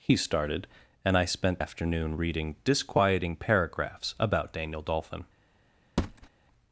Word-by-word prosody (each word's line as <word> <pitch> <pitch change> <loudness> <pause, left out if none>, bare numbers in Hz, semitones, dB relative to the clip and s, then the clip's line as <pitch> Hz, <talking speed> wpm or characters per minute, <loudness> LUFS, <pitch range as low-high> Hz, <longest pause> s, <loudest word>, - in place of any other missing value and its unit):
He - - +6
started, 75 0 0 0.4
and 95 -1 +5
I 90 -1 +6
spent 90 -1 0
afternoon 80 0 -3
reading 80 -2 -2
disquieting 95 - +3
paragraphs - - 0
about - - +1
Daniel 80 -1 -5
Dolphin. 80 0 -4
80 Hz, 105 wpm, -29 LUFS, 80-90 Hz, 0.4 s, He